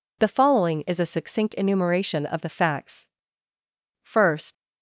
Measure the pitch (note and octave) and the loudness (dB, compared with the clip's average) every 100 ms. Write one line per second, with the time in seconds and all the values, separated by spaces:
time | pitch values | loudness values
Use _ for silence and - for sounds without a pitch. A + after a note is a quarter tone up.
0 | _ _ G#3+ - C#4 B3+ E3+ D#3 D#3+ F3 | _ _ 0 4 4 4 2 -2 -4 -2
1 | E3+ E3 - - G#3+ - G3 G3 F3 F3+ | -2 -2 -4 -2 -2 -2 0 2 2 0
2 | G3 D#3 D3 D#3+ D#3+ - E3+ C#3+ - - | 0 -2 -4 -6 -8 -2 -2 -2 -8 -10
3 | - _ _ _ _ _ _ _ _ _ | -12 _ _ _ _ _ _ _ _ _
4 | _ A3+ F#3+ D3+ - _ _ _ | _ 2 2 2 -6 _ _ _